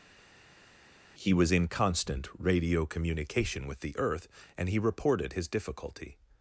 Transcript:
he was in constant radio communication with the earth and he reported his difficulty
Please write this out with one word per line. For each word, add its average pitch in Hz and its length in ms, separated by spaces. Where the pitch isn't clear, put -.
he - 160
was 87 180
in 87 160
constant 82 720
radio 85 480
communication 82 800
with 69 160
the 73 160
earth 90 320
and 90 140
he 107 80
reported 104 560
his 90 140
difficulty - 720